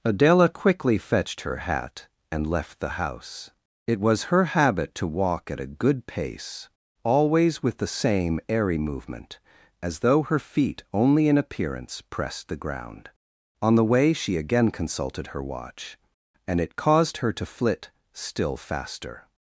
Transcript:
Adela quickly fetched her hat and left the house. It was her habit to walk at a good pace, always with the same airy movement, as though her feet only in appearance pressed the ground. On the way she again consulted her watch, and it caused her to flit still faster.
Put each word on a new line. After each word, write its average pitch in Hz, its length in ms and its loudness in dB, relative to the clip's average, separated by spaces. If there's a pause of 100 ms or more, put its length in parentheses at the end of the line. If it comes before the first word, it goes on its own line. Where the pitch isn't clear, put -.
Adela 156 460 6
quickly 156 480 2
fetched - 440 -2
her 65 160 -6
hat 65 500 -6 (240)
and 76 160 -2
left 80 320 -4
the 71 160 -6
house. - 560 -8 (340)
It 113 140 0
was 110 260 2
her 185 200 4
habit 131 500 0
to - 100 -4
walk 87 460 -2
at 67 80 -6
a 67 80 -8
good 120 400 0
pace, - 640 -10 (340)
always 151 580 2
with 123 160 -2
the 98 100 -4
same 87 520 0 (100)
airy 101 300 0
movement, 67 600 -8 (420)
as 87 180 -6
though 143 240 2
her 147 160 -2
feet - 520 -2
only 143 360 4
in 143 100 4
appearance 69 640 -4
pressed - 460 -8
the - 80 -8
ground. 62 540 -10 (520)
On 110 140 6
the 113 80 6
way 131 300 4
she 95 240 -2
again 110 320 2
consulted 73 580 -6
her 69 140 -8
watch, 64 560 -12 (500)
and 87 140 2
it - 160 -6
caused 156 400 4
her 110 160 -2
to - 100 -6
flit - 460 -2 (240)
still - 420 -4
faster. - 680 -10 (180)